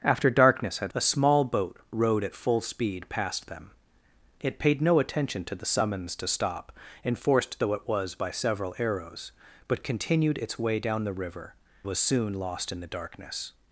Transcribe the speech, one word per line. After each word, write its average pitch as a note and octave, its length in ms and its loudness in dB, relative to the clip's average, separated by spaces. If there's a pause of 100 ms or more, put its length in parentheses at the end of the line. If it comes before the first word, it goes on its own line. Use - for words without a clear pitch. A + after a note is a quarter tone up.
After C3 280 4
darkness B2+ 480 6
had G2 160 -6
a B2+ 40 0
small C#3+ 440 4
boat G#2 360 -2 (120)
rowed A2 320 2
at F#2+ 100 -6
full A#2 260 0
speed G2 480 -4
past - 380 -6
them. - 240 -14 (680)
It C3 180 -4
paid D3 240 2
no E3 180 6
attention B2+ 460 -2
to G2 100 -6
the - 80 -12
summons G2+ 520 -2
to F2+ 120 -6
stop, F2 480 -4 (280)
enforced B2+ 560 0
though G#2 120 2
it G#2 160 -4
was G2 300 -2
by F#2 160 -4
several G2+ 460 -2
arrows, G2+ 540 -4 (360)
but - 160 -2
continued D#3 540 2
its - 200 -6
way A2 220 0
down A2 240 0
the G#2 80 -2
river, F2 420 -8 (300)
was G2 160 -2
soon A2+ 340 2
lost F#2 380 -4
in F2+ 80 -8
the F2 80 -10
darkness. - 640 -10 (200)